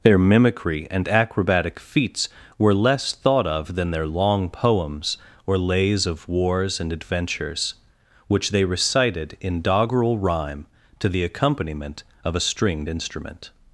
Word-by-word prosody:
Their 110 -4 +8
mimicry 95 -5 +4
and 95 -1 -2
acrobatic 100 -5 +2
feats - - -1 0.3
were 105 -1 +5
less 130 +7 +2
thought 135 -1 +2
of 80 +3 -4
than 90 -2 -2
their 80 -1 -2
long 95 +3 +1
poems 85 -7 0 0.3
or 95 0 +1
lays 95 +2 +2
of 80 -3 -6
wars 90 +2 0
and 80 0 -5
adventures, 85 +2 -3 0.5
which 100 -1 +1
they 100 -2 +2
recited 90 - +1
in 90 -3 -4
doggerel 115 +5 +2
rhyme 80 -7 -3 0.3
to 110 - 0
the 90 -1 -1
accompaniment 80 - -3 0.2
of 80 +1 -3
a 90 - 0
stringed 80 -5 0
instrument. 80 +1 -8
90 Hz, 140 wpm, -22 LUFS, 85-105 Hz, 0.5 s, Their